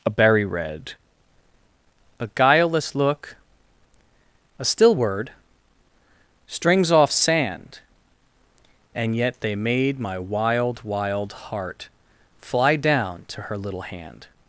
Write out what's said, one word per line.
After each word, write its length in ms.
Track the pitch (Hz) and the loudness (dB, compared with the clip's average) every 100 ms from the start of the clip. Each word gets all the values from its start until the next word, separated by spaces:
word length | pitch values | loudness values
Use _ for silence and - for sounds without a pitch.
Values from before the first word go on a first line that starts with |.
A 40 | 110 | -4
berry 360 | 104 110 110 | 4 4 4
red, 480 | 101 87 80 78 - - _ _ _ _ _ _ _ _ _ _ _ _ | 2 -4 -6 -10 -14 -20 _ _ _ _ _ _ _ _ _ _ _ _
a 80 | 113 | -8
guileless 600 | - 131 151 170 160 - | 2 4 6 4 0 -2
look, 420 | 143 139 147 - - _ _ _ _ _ _ _ _ _ _ _ - | 0 0 0 -10 -20 _ _ _ _ _ _ _ _ _ _ _ -8
A 60 | |
still 300 | 127 - 226 | -6 4 6
word, 380 | 175 113 98 127 - _ _ _ _ _ _ _ _ _ _ _ | 6 0 -2 -8 -14 _ _ _ _ _ _ _ _ _ _ _
strings 420 | - 165 190 165 | -2 2 2 4
off 220 | 160 143 | 6 4
sand! 680 | - - 165 117 85 - - _ _ _ _ _ _ _ _ _ _ _ - | 2 0 0 0 -6 -14 -20 _ _ _ _ _ _ _ _ _ _ _ -6
And 200 | 113 113 | -2 0
yet 200 | 123 - | -2 -2
they 140 | 107 101 | -6 -2
made 440 | 110 127 135 135 | -2 0 0 -2
my 180 | 104 92 | -6 -6
wild, 600 | 92 104 113 120 123 117 | -6 -2 0 0 -2 -4
wild 480 | 110 101 101 101 104 | -6 -4 -2 -2 -6
heart 560 | - - 107 92 - - _ _ _ _ _ | -10 -10 -8 -8 -12 -20 _ _ _ _ _
Fly 360 | - 123 131 156 | -6 0 2 2
down 480 | 151 143 98 82 - | 0 0 -2 -8 -14
to 140 | - | -14
her 160 | 101 104 | -10 -8
little 240 | 101 92 | -6 -8
hand. 440 | - 90 80 57 - _ | -10 -14 -16 -20 -20 _